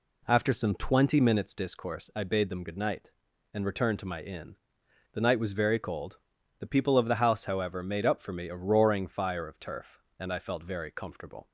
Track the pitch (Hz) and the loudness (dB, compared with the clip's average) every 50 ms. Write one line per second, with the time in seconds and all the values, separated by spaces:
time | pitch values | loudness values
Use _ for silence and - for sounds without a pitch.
0 | _ _ _ _ _ - 120 120 - - 127 - - 104 95 - - - 135 131 | _ _ _ _ _ 2 2 4 4 2 0 2 2 0 0 0 0 2 6 6
1 | 135 135 - 147 127 120 110 104 95 - - - 95 90 - - - 90 82 85 | 6 6 6 4 6 6 4 2 0 -2 -6 -6 -6 -6 -6 -8 -8 -8 -8 -8
2 | - - _ 110 104 90 110 107 107 92 95 90 87 85 82 95 104 107 95 - | -10 -8 _ -6 -2 0 2 2 2 0 -2 -6 -6 -8 -6 -4 -4 -4 -4 -6
3 | _ - _ _ _ _ _ _ _ _ - 104 101 98 95 - 127 117 104 95 | _ -20 _ _ _ _ _ _ _ _ -6 -4 -4 -4 0 0 0 0 0 -2
4 | - 92 87 80 - 95 95 82 80 69 - _ _ _ _ _ _ _ _ _ | -4 -8 -8 -8 -8 -10 -10 -10 -12 -14 -18 _ _ _ _ _ _ _ _ _
5 | _ _ _ 101 113 120 127 110 113 101 95 101 104 107 113 113 - - 85 76 | _ _ _ 2 4 4 4 4 0 -2 0 0 2 2 2 0 0 -4 -6 -6
6 | 73 90 - _ _ _ _ _ _ _ _ _ - - - 139 127 143 135 127 | -8 -10 -12 _ _ _ _ _ _ _ _ _ -12 0 0 0 2 4 4 4
7 | 117 117 117 107 120 117 113 - - - 98 95 92 87 85 90 90 95 101 104 | 4 4 2 2 4 2 2 0 -2 -4 -2 -2 -2 -4 -6 -6 -6 -4 -4 0
8 | 104 131 143 - - - 90 87 87 82 87 90 90 95 107 110 110 110 104 98 | 2 0 0 0 -4 -8 -8 -6 -6 -8 -8 -6 0 4 6 6 6 6 4 2
9 | 95 85 - - 95 92 90 87 82 78 - _ - - 76 60 - - - _ | -2 -4 -4 -4 -4 -2 -2 -4 -6 -8 -12 _ -10 -10 -8 -10 -10 -14 -20 _
10 | _ _ _ _ 92 92 90 87 - - 90 82 85 87 92 87 80 76 _ - | _ _ _ _ -6 -6 -6 -6 -4 -6 -8 -6 -6 -6 -6 -6 -6 -8 _ -10
11 | 98 85 - - - - 50 - - _ | -10 -10 -10 -14 -16 -14 -14 -16 -16 _